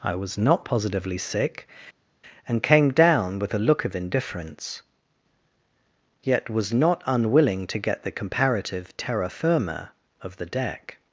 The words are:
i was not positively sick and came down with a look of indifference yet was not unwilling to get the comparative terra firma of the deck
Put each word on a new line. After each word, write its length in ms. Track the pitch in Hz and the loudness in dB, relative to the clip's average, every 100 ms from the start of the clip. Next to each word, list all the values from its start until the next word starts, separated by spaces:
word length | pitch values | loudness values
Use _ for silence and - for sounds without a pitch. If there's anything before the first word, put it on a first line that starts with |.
i 120 | 98 | -4
was 220 | 92 95 - | -4 -6 0
not 280 | 117 - | 2 2
positively 520 | - 120 104 95 92 92 | 2 0 0 -2 -4 -6
sick 500 | - 104 127 - - - - _ _ _ - - - | -4 -2 -2 -4 -20 -20 -20 _ _ _ -20 -20 -4
and 140 | 117 | -2
came 280 | - 156 147 | 4 6 6
down 480 | 131 170 143 92 98 | 6 6 6 0 -2
with 160 | 98 | -2
a 100 | 107 | 0
look 200 | 117 151 | 2 2
of 120 | 104 95 | 0 -4
indifference 840 | 90 131 - 90 80 78 - - _ _ _ _ _ _ _ _ _ _ _ _ _ _ | -2 -4 -4 -10 -10 -12 -14 -14 _ _ _ _ _ _ _ _ _ _ _ _ _ _
yet 260 | 131 127 - | 0 0 0
was 240 | 110 98 | -2 0
not 280 | 117 160 175 - | 2 2 0 0
unwilling 640 | 127 113 135 139 95 92 | 0 4 4 4 0 -4
to 100 | 107 | -4
get 260 | 104 101 | -4 -4
the 80 | 95 | -6
comparative 840 | - 98 - 135 110 - 92 90 - | -6 -6 0 0 0 -4 -8 -10 -10
terra 320 | - 113 90 | -4 -4 -4
firma 600 | - 160 165 92 80 90 _ _ _ | -2 0 2 0 -6 -12 _ _ _
of 160 | 95 92 | -14 -10
the 80 | 87 | -6
deck 520 | 127 120 73 - - _ | -4 -4 -8 -16 -20 _